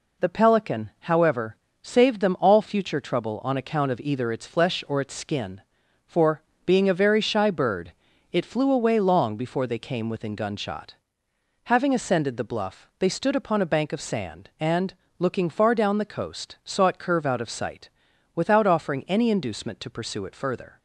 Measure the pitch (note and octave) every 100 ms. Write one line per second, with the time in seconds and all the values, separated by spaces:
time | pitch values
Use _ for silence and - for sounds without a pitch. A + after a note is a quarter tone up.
0 | _ _ F3 - A3+ A3+ G#3+ A2+ G#2+ _
1 | - E3 E3 A#2+ A2 - _ _ - B3
2 | B3+ G#3+ F#3+ F#3 F3+ G#3+ - G#3 F3+ D3+
3 | - B2+ A2 G#2+ B2+ C3+ - D#3 C#3+ B2
4 | C#3+ C3+ A#2 A2+ - E3+ F3 - - C#3
5 | C3+ - - D3+ G2 G2 _ _ _ _
6 | _ F3 D#3 D#3 _ _ - F#3+ G3 F3+
7 | G#3 G#3+ G#3 A3 G#3+ D#3 B2+ F#2 E2+ _
8 | _ _ _ F3 - A3+ C4+ C4 A3+ A3+
9 | F#3 F3+ A#2+ G#2+ B2 D3 B2+ A#2 - B2
10 | A2+ A2+ A2 G#2 G#2+ G2+ - D#2 - _
11 | _ _ _ _ _ _ - A#3+ C#4 B3+
12 | - E3+ C#3+ A#2 A2 A2+ F#2+ - _ _
13 | F#3+ - C4+ C#4 - G#3+ F3 D#3 D3+ D3+
14 | - B2+ F2+ D#2+ G2 _ D#3 E3+ F#3+ -
15 | _ _ F3+ - E3+ - A3 A3+ G#3 G#3
16 | G#3 - F2 - - - - - F#3 -
17 | - E3+ D3 B2 A2+ - F2+ D2 - _
18 | _ _ _ - E3+ G#3+ G3+ E3 - C3+
19 | - G3 A#3+ G3+ C3 G2+ - G2+ B2 -
20 | A2+ G#2+ F#2+ - C3+ A#2 D#2+ _